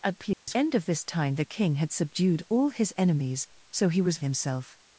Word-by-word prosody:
At 195 -2 -1
pleased 200 +3 -5
end 270 +1 +3
of 175 - -1
this 165 -4 0
time 145 -5 -1
the 155 +1 0
King 180 -3 0
had 155 +2 -1
subdued 175 +1 +1
all 255 +6 +4
his 225 -8 -1
enemies, 145 -8 +1 0.2
so 195 - +3
he 180 +3 +2
was 180 -3 +1
himself. 135 -2 -3
170 Hz, 205 wpm, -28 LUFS, 145-195 Hz, 0.2 s, all